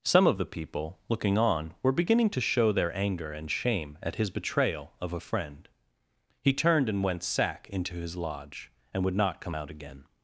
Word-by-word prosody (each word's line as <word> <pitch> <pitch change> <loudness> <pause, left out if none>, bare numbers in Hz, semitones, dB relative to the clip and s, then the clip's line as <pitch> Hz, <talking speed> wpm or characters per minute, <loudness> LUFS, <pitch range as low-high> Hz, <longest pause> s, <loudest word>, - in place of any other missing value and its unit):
Some - - +7
of - - +4
the - - -1
people, 80 +1 -7
looking 105 -3 +1
on, 85 -8 +2
were 130 - +5
beginning 220 - +4
to 130 - -2
show 115 -2 +4
their 95 -1 0
anger 90 -6 -2
and 75 0 -8
shame 80 -11 -1
at 85 - -4
his 110 -3 0
betrayal - - -1
of 90 -1 -5
a 85 - -3
friend. 75 -3 -5 0.8
He 135 - +5
turned 150 -3 +4
and 100 -2 0
went 90 -3 -1
sack - - 0
into 90 -2 -3
his 85 0 -6
lodge, 75 -4 -7 0.2
and 95 - -1
would 95 -1 0
not 100 -4 +1
come 85 -3 -5
out 75 -1 -6
again. 70 -3 -13
90 Hz, 200 wpm, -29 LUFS, 80-110 Hz, 0.8 s, Some